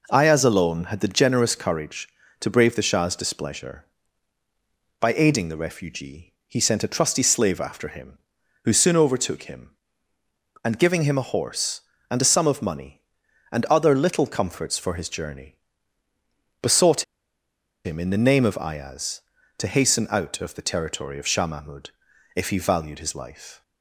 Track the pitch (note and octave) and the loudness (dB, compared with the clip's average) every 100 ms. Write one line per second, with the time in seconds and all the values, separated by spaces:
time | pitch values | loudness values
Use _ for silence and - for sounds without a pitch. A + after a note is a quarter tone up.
0 | - C3 D#3 D3+ C3 G2 E2+ E2 - G#2 | 2 4 6 6 6 4 2 0 -6 -4
1 | - - C3 B2+ A#2 - - D#2+ D2+ - | -2 2 4 4 0 0 -2 -4 -6 -12
2 | - _ _ _ A2 A#2+ A#2 A2 - G2 | -16 _ _ _ 0 4 4 4 0 0
3 | F2 - - - D2 C#2+ B1+ C#2+ _ _ | 0 -2 -6 -6 -10 -10 -14 -16 _ _
4 | _ _ _ _ _ _ _ _ _ _ | _ _ _ _ _ _ _ _ _ _
5 | A#2 A#2+ D#3 C3 E2 D#2 D#2 - E2+ - | 0 4 2 2 -4 -6 -8 -8 -12 -12
6 | C#2 D2 E2+ _ _ A#2+ - G#2+ G#2+ - | -14 -16 -20 _ _ -4 0 0 -2 0
7 | E3 - B2+ - G#2 D#2+ C2 - D2+ - | 0 2 0 2 2 0 -6 -10 -12 -14
8 | B1+ - _ _ _ _ - - F#3 E3+ | -18 -20 _ _ _ _ 0 4 4 6
9 | D3+ B2+ - - - C2 B1 _ _ _ | 4 2 -4 -6 -12 -18 -20 _ _ _
10 | _ _ _ _ _ - A#2+ A2+ F3 F3+ | _ _ _ _ _ -6 -4 2 2 4
11 | D3 C#3 B2 F#2+ B1+ - - - _ _ | 0 0 -2 -4 -4 -6 -6 -8 _ _
12 | _ B2 - F3+ D#3 C3 G#2 D2 C#2 _ | _ 0 2 4 2 0 -4 -6 -14 _
13 | _ _ _ _ _ A#2+ - D#3 D#3 C3+ | _ _ _ _ _ -4 2 4 6 4
14 | F3 - C#3+ - F#2 - D#2 - - E2+ | 2 0 -2 -2 -4 -4 -6 -4 -4 -6
15 | E2+ - D#2 C#2 C#2 _ _ _ _ _ | -6 -8 -8 -10 -18 _ _ _ _ _
16 | _ _ _ _ _ _ A#2+ - F3+ D3 | _ _ _ _ _ _ 0 4 6 4
17 | - _ _ _ _ _ _ _ F#2 D#2 | -2 _ _ _ _ _ _ _ -8 -4
18 | F2+ G2+ B2 C#3 A#2 - D2+ D2+ C2+ C2 | -2 2 4 4 2 0 -8 -8 -12 -10
19 | - - _ _ _ - G2+ C3+ B2+ - | -10 -10 _ _ _ -8 -2 2 2 0
20 | G#2+ G#2 D#2 - F2+ - - F2+ D#2+ - | 0 -2 -2 -8 -10 -8 -6 -4 -4 -8
21 | C#2 C#2+ - - E2+ D2+ D2 C#2+ - _ | -10 -8 -4 -2 -2 -4 -12 -16 -18 _
22 | _ _ _ - F2 G2 F#2 F2 D2+ C#2+ | _ _ _ -6 -2 -2 0 0 -2 -10
23 | D#2 C#2+ B1 D2+ - - _ _ | -10 -10 -14 -16 -20 -20 _ _